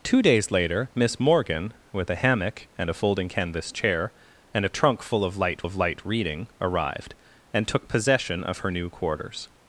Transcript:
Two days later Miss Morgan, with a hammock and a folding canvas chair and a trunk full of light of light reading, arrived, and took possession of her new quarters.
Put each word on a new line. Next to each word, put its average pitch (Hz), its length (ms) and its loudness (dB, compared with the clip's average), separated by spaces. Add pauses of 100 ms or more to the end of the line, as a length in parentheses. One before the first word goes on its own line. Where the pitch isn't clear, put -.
Two 254 200 4
days 123 260 6
later 92 460 0
Miss 120 240 2
Morgan, 113 540 2 (200)
with 92 160 -2
a 90 60 0
hammock 110 600 0
and 90 140 -2
a 98 40 -2
folding 98 360 0
canvas 85 420 -4
chair 90 400 -2 (420)
and 104 120 0
a 95 40 0
trunk 131 340 2
full 107 200 0
of 95 140 -2
light 90 240 -2
of 92 140 -6
light 87 280 -2
reading, 95 440 -4 (120)
arrived, 85 540 -2 (380)
and 107 160 0
took - 200 -2
possession 110 540 0
of 90 160 -4
her 95 120 -4
new 87 180 -4
quarters. - 600 -6 (180)